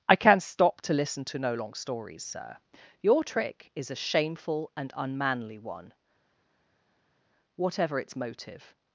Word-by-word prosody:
"I 190 - +12
can 210 0 +9
stop 180 -1 +3
to 165 - -1
listen 145 -1 -1
to 145 - -6
no 125 -2 -1
long 115 -2 -6
stories, 115 -5 -8
sir. - - -10 0.4
Your - - +6
trick - - -4
is 135 -1 -7
a - - -6
shameful 155 +2 -1
and 135 -3 -7
unmanly 130 -5 -3
one, 110 - -12 1.6
whatever 180 -5 0
its 130 - -7
motive. 125 -3 -10
140 Hz, 140 wpm, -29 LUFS, 125-160 Hz, 1.6 s, I